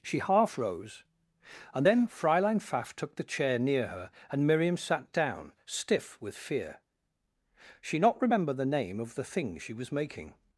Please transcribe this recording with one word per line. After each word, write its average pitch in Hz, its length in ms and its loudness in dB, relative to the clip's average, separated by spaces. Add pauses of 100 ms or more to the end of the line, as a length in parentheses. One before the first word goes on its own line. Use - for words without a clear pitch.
She - 180 -4
half 208 380 2
rose 104 460 -6 (680)
and 139 140 4
then 233 220 6
Fräulein 185 540 2
Pfaff - 340 -6
took - 200 -8
the - 80 -6
chair 131 360 0
near 127 280 2
her 92 240 -10 (200)
and 143 160 2
Miriam 165 300 4
sat 151 360 -2
down, 104 400 -2 (120)
stiff - 560 -4
with 101 160 -8
fear. 95 440 -6 (1000)
She - 180 -4
not 214 220 4
remember 208 320 2
the 131 120 -2
name 113 360 0
of 117 140 -8
the 117 100 -6
thing 104 340 -6
she - 140 -12
was 120 200 -10
making. 139 420 -6 (240)